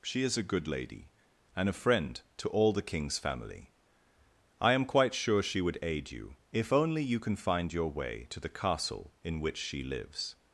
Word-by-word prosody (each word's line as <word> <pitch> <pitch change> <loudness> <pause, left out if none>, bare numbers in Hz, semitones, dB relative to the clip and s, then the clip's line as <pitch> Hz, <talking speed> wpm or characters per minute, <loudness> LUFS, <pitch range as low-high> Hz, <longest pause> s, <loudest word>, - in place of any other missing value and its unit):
She 130 - -1
is 130 -2 +2
a 115 - 0
good 90 - -2
lady, 65 -1 -6 0.5
and 95 +2 +2
a - - -1
friend 120 - +2 0.2
to - - -3
all 110 0 +5
the 100 - 0
King's 75 -6 -2
family. 65 -5 -6 0.9
I 115 +3 +7
am 130 +1 +4
quite 130 -3 +5
sure 105 -3 +3
she 100 0 0
would 85 -1 -1
aid 80 -3 -3
you, - - -12 0.2
if 115 +3 0
only 155 +2 +4
you 120 -4 +1
can 110 -2 -2
find 90 -5 0
your 85 -2 0
way - - -6
to - - -8
the - - -7
castle - - -2
in 80 -2 -4
which 80 - -2
she 70 -3 -4
lives." 65 +1 -5
100 Hz, 200 wpm, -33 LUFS, 80-120 Hz, 0.9 s, I